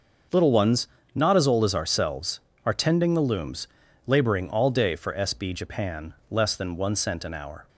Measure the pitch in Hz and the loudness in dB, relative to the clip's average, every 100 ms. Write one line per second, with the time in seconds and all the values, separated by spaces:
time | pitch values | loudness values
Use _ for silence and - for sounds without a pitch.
0 | _ _ _ 180 160 113 104 120 - _ | _ _ _ 4 6 6 4 2 -2 _
1 | _ 120 160 196 139 117 107 95 80 - | _ -2 2 4 4 4 2 0 -2 -2
2 | 82 67 - - _ _ 117 104 160 170 | -2 -4 -8 -10 _ _ -4 -2 0 2
3 | 170 170 139 98 73 64 - _ _ _ | 2 2 0 0 -4 -10 -14 _ _ _
4 | - 139 120 98 90 107 131 127 104 78 | 0 2 2 0 -2 0 0 2 0 -2
5 | 98 80 98 - 95 92 90 - 98 80 | -6 -4 -4 -4 -6 -6 -8 -6 -6 -6
6 | 80 - _ 107 107 - 92 85 98 104 | -12 -18 _ -2 -2 -2 -6 -4 -4 -2
7 | - 85 82 80 71 78 - | -4 -6 -8 -10 -12 -16 -20